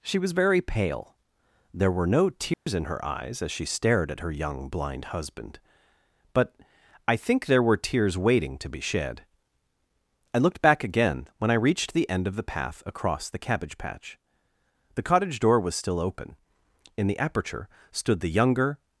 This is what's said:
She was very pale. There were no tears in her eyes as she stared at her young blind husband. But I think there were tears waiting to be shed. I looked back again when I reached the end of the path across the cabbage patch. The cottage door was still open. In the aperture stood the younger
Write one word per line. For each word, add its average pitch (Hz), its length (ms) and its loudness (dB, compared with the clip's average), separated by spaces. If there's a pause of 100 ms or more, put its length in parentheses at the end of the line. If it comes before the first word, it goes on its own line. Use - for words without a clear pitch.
She - 160 -4
was 185 140 0
very 180 300 4
pale. 82 540 -2 (580)
There 92 180 2
were 90 160 0
no 156 220 4
tears - 440 -6
in 82 120 -2
her - 200 -6
eyes - 360 -8
as 80 100 -4
she - 140 -8
stared 104 460 0
at 73 80 -8
her 85 120 -4
young 71 360 -6
blind 71 380 -6
husband. - 540 -10 (760)
But 123 220 2 (520)
I 117 80 2
think 247 300 -2
there 127 180 4
were 113 140 4
tears 104 400 0
waiting 90 420 2
to - 100 -10
be 69 100 -10
shed. 65 420 -4 (1120)
I 120 60 2
looked 165 220 2
back 151 220 6
again 87 440 0 (100)
when 110 140 2
I 117 40 4
reached 123 380 0
the 165 160 0
end 92 180 0
of 98 80 -4
the 110 80 -4
path - 420 -6
across - 440 -4
the - 100 -10
cabbage 82 380 -4
patch. - 400 -12 (760)
The 113 80 -4
cottage 175 360 2
door 117 200 6
was 90 160 -2
still 90 240 -2
open. 85 360 -6 (600)
In 101 100 0
the 101 120 -2
aperture - 500 -4 (220)
stood - 300 0
the 87 100 -2
younger 127 500 2 (200)